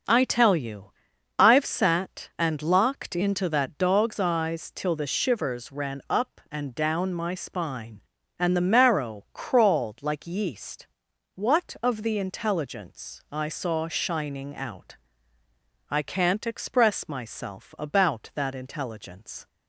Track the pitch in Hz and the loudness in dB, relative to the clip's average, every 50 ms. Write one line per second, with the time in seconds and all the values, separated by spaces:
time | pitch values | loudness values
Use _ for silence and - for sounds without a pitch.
0 | _ - 214 247 254 - - 240 240 214 185 160 123 113 107 101 101 - _ _ | _ 4 4 4 4 2 4 4 6 6 6 2 0 -4 -8 -10 -12 -18 _ _
1 | _ _ _ _ _ _ _ - 185 214 240 285 277 - - - 220 170 165 170 | _ _ _ _ _ _ _ 6 8 8 8 8 4 2 -2 0 2 2 2 2
2 | 190 - _ - - - _ - 170 160 156 143 151 160 180 185 220 262 277 _ | -2 -6 _ -18 -18 -16 _ -2 0 0 0 -2 0 2 4 4 4 2 0 _
3 | - - - 175 160 196 - - 196 165 156 147 139 131 160 _ 185 180 190 202 | -12 -6 -4 -2 0 0 0 0 -2 0 0 0 0 -2 -2 _ 0 2 4 4
4 | 220 226 - - 190 175 170 165 160 160 165 160 - - _ - - 185 160 147 | 2 0 -2 -2 -2 0 0 0 -2 -2 -4 -6 -8 -14 _ -4 -2 -2 0 0
5 | 147 135 - - - 262 247 208 160 135 123 120 - - 135 143 143 139 135 139 | -2 -4 -2 -2 0 0 0 0 0 -2 -2 -4 -8 -10 -6 -4 -4 -4 -4 -6
6 | - _ 165 214 247 _ _ - _ _ 147 151 147 135 117 - 156 156 160 170 | -4 _ 0 0 0 _ _ -20 _ _ -6 -6 -6 -4 -2 -2 0 0 0 0
7 | 185 190 180 170 165 170 185 175 - - _ 185 170 147 135 120 110 117 110 104 | 0 -2 -2 -2 -4 -4 -4 -6 -10 -8 _ -4 -4 -4 -6 -6 -8 -10 -14 -18
8 | _ _ _ _ _ _ _ _ 180 175 180 175 175 185 214 240 262 254 208 151 | _ _ _ _ _ _ _ _ 2 2 4 2 2 4 4 6 6 6 4 2
9 | 127 113 107 104 - _ _ - - - - 247 226 202 170 143 123 107 110 - | 0 -2 -6 -10 -12 _ _ -12 -4 2 4 6 6 6 6 4 0 -2 -6 -4
10 | 139 151 151 147 - 170 175 202 214 165 110 - - - - - - _ _ _ | -4 -4 -4 -4 -6 -6 -4 -2 -2 -2 -4 -6 -14 -16 -16 -16 -20 _ _ _
11 | _ _ _ _ _ _ _ - 196 226 285 359 - - - - - 247 233 214 | _ _ _ _ _ _ _ -2 2 2 2 2 0 -6 -10 -2 0 0 0 0
12 | 208 226 220 208 190 185 - - - 220 202 170 143 - - 113 95 80 _ - | -2 -2 0 0 -2 -2 -4 -2 -2 0 0 0 -2 -4 -6 -10 -12 -12 _ -16
13 | - - - - _ _ 143 151 151 156 - - - 175 165 160 160 165 - - | -16 -16 -16 -18 _ _ -4 -4 -4 -4 -4 -4 -2 -2 0 0 -2 -2 -4 -4
14 | - - 170 156 151 147 139 139 135 143 143 - 143 120 101 85 _ - - _ | -2 -2 -2 -2 -2 -4 -6 -6 -8 -8 -8 -8 -8 -8 -8 -12 _ -20 -20 _
15 | _ _ _ _ _ _ _ _ _ _ _ _ _ _ _ _ _ _ 139 151 | _ _ _ _ _ _ _ _ _ _ _ _ _ _ _ _ _ _ -2 -2
16 | 147 - - 190 180 175 190 214 - 233 226 - - - - 254 233 214 - - | -2 -2 -2 0 2 2 2 0 -2 -6 -6 -6 -12 -2 4 4 4 4 4 -2
17 | - - 151 131 117 - - - 131 107 98 95 - - - - 151 147 - 196 | -8 -6 -6 -6 -6 -8 -10 -8 -8 -8 -8 -10 -14 -18 -8 -8 -8 0 2 4
18 | 190 165 123 110 - - _ 151 139 135 131 131 127 - - 156 139 120 110 104 | 4 4 2 -2 -10 -10 _ -4 -4 -2 -4 -6 -10 -8 -6 -6 -4 -4 -6 -10
19 | - 95 90 95 107 - - - - _ _ _ _ | -10 -12 -14 -14 -14 -14 -16 -16 -16 _ _ _ _